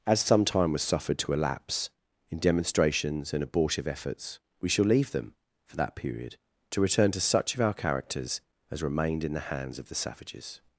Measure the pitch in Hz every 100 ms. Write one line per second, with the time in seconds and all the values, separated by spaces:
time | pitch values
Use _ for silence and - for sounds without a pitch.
0 | - 110 - 107 101 95 85 73 - 85
1 | - - - 73 76 65 - - - _
2 | _ _ _ 80 87 85 85 - 78 73
3 | 73 76 71 73 69 85 78 - 73 71
4 | 69 - - - _ _ 90 - 101 123
5 | 139 69 55 _ _ _ _ 80 71 -
6 | 73 58 60 - _ _ _ - 95 -
7 | 104 95 - 113 - 127 110 - 82 67
8 | - 73 62 - _ _ _ - 78 76
9 | 80 80 78 76 - 69 65 64 60 -
10 | - - - - - - _